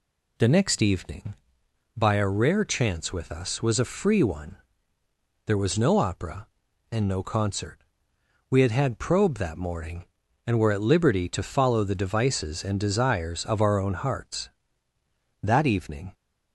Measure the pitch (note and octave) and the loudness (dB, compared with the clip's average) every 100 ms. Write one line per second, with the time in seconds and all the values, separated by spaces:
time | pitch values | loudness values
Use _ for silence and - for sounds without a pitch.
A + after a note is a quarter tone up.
0 | _ _ _ _ A2+ E3+ G3 - G#2+ F#2 | _ _ _ _ 4 4 2 2 2 2
1 | - D2 - - _ _ _ _ _ - | -4 -12 -12 -14 _ _ _ _ _ 0
2 | G#2+ G2+ G2 G2+ B2 G3+ G3 - A#2 E2 | 2 2 2 2 2 2 -2 0 0 -2
3 | - F2+ - E2 F#2 - A2+ A2+ A#2+ - | -6 -8 -8 -10 -8 -2 0 0 -2 -2
4 | G3 A3 A#2+ D2+ D2+ - _ _ _ _ | 0 2 2 -2 -10 -18 _ _ _ _
5 | _ _ _ _ - G#2 G2 G#2 B2 G#3 | _ _ _ _ -2 0 0 2 2 2
6 | G#2 - E2 F2 - _ _ _ _ A2+ | 0 -4 -10 -12 -16 _ _ _ _ -2
7 | G2+ F#2+ - A2+ G#2+ - - - _ _ | -2 -2 -2 -2 -2 -4 -12 -16 _ _
8 | _ _ _ _ _ C3 C3 A2+ C#3 A2 | _ _ _ _ _ 2 4 2 0 -4
9 | - F3+ G3+ B2 E2+ D#2+ F2+ E2+ E2 F2 | 0 2 2 0 -6 -4 -6 -6 -8 -12
10 | - _ _ _ - A#2 A2 G2+ G#2+ E3 | -14 _ _ _ -2 2 2 2 2 4
11 | E3 F#2+ F2+ - - - C3 A2+ G2+ F#2+ | 4 2 -2 -6 -4 0 2 2 0 -2
12 | F#2+ G#2+ C3 - D#2 D#2 F#2+ G2 G#2 G2+ | -2 0 0 -2 -6 -8 -4 -2 0 0
13 | C3 G2+ E2 E2+ - G#2+ G#2 G2+ G2 F#2+ | 0 0 -4 -8 -4 0 2 2 0 -2
14 | C3 A2 - - - _ _ _ _ _ | -4 -4 -8 -12 -12 _ _ _ _ _
15 | _ _ _ _ G2+ B2+ D3+ G2 - D2 | _ _ _ _ 2 4 4 0 -2 -12
16 | F#2 - _ _ _ | -12 -16 _ _ _